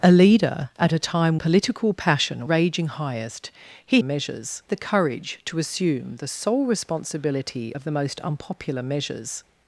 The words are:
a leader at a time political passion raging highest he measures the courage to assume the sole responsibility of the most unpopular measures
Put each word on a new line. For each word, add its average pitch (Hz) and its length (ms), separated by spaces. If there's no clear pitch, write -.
a 180 80
leader 180 680
at 170 120
a 165 60
time 165 400
political 190 600
passion 139 540
raging 165 420
highest 127 640
he 254 180
measures 135 680
the - 80
courage 165 720
to - 120
assume 135 600
the 139 100
sole 254 380
responsibility 143 1120
of 135 100
the 160 60
most 143 300
unpopular 147 600
measures 131 640